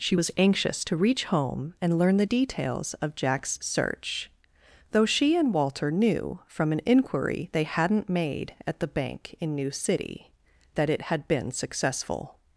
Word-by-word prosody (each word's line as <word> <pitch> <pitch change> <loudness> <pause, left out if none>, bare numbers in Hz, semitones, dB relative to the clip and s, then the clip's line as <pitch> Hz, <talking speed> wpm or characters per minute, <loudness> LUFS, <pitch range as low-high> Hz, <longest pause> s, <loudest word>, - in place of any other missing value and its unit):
She 190 - +2
was 170 -2 +3
anxious 195 +2 +3
to 185 - -1
reach 240 +10 +3
home 145 +3 -2
and 170 -2 +2
learn 185 +3 +5
the 205 - +5
details 235 - -1
of 155 0 -3
Jack's 135 0 -1
search, - - -2 0.6
though 220 -1 +5
she 290 +8 +4
and 300 -8 +3
Walter 145 -1 0
knew, 195 +1 +1
from 155 -2 -1
an 155 - 0
inquiry 180 - +2
they 160 -1 +1
hadn't 175 +8 +1
made 170 -6 -2
at - - -4
the - - -1
bank 65 +2 -6
in 155 -4 -3
New 140 -1 -3
City, 140 - -3 0.4
that 150 - +2
it 155 - 0
had 165 -5 -3
been 135 -8 0
successful. 130 - -3
170 Hz, 165 wpm, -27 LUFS, 145-205 Hz, 0.6 s, learn